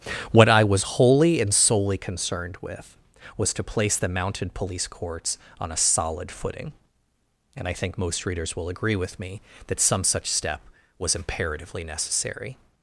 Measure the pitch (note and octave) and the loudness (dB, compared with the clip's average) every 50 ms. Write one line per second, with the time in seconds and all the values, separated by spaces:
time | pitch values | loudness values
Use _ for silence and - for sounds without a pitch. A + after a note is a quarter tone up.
0 | - - - - - - - A2 A2+ A2+ A2+ A2 A2 G2+ G2 G2 - - - - | -10 -10 -10 -10 -6 6 8 8 10 10 8 6 6 6 4 2 0 -2 4 6
1 | B2+ A#2+ C3 C#3+ D#3+ E3+ E3 C3+ A2+ G#2 G#2 - - - A#2+ G#2 G2+ G2+ G2 F#2 | 6 8 8 8 6 4 4 2 0 2 4 4 4 4 4 2 2 0 -2 -2
2 | - - F#2 F2+ - - F#2+ F2 F2 F2 F#2+ - - F2 F#2 - - - - _ | -4 -8 -6 -6 -4 -4 -4 -6 -6 -8 -10 -12 -12 -12 -12 -12 -14 -20 -20 _
3 | _ _ _ _ - - - - G#2 - - - G2+ - - A#2 G#2+ G#2 - - | _ _ _ _ -20 -14 -6 -2 -2 -2 -2 -4 -6 -4 0 0 2 2 2 0
4 | - F#2 F2+ F#2 F2+ G2 G2 - G2 F2+ - - G2+ F#2+ F2+ F2+ - - - - | 0 -2 0 -2 -2 -2 -2 -4 -6 -6 -4 -6 -6 -6 -4 -6 -6 -8 -6 -10
5 | - E2+ E2 E2 - - - - - - - - G2 E2+ D#2+ - - - - - | -8 -8 -8 -6 -6 -6 -6 -6 -10 -20 -12 -10 -10 -6 0 2 2 4 4 2
6 | E2 D#2+ D#2+ E2+ F2 E2+ - - - - - - - D#3 - _ _ _ _ _ | 0 -2 -4 -6 -8 -12 -10 -6 -6 -6 -6 -6 -12 -12 -14 _ _ _ _ _
7 | _ _ _ _ _ _ _ _ _ _ _ - F#2+ F2+ F2 - - F#2 F2+ - | _ _ _ _ _ _ _ _ _ _ _ -8 -6 -6 -4 -4 -6 -6 -4 -4
8 | F#2 E2+ E2 - - - F2+ F2 E2 - - - E2+ F2 F2+ - - A2 G#2+ F#2 | -4 -4 -4 -4 -4 -4 -4 -4 -6 -6 -6 -8 -8 -8 -6 -4 -2 -2 0 0
9 | F2+ - - - F#2+ F#2 F#2+ G#2+ - - - - - - F#2+ - - - A#2 G2 | -2 -6 -6 -12 -12 -12 -12 -16 -18 -20 -20 -20 -8 -8 -2 0 2 2 2 2
10 | F#2 - - F2 - - - - - F2 D2 - - - - _ _ _ _ _ | 2 0 0 0 -2 -2 -4 -2 -2 -4 -6 -6 -10 -20 -20 _ _ _ _ _
11 | F#2 E2+ - E2+ D#2+ - - - F2+ E2 D2+ D#2 F2+ - - G2 E2 D#2+ D#2 D#2 | -4 -2 -2 -2 -4 -6 -4 -2 -2 -4 -4 -6 -10 -10 -10 -10 -8 -8 -6 -8
12 | - - - - - - - - G#2+ A2+ C3+ _ _ _ _ _ | -6 -4 -4 -4 -4 -4 -8 -8 -10 -12 -14 _ _ _ _ _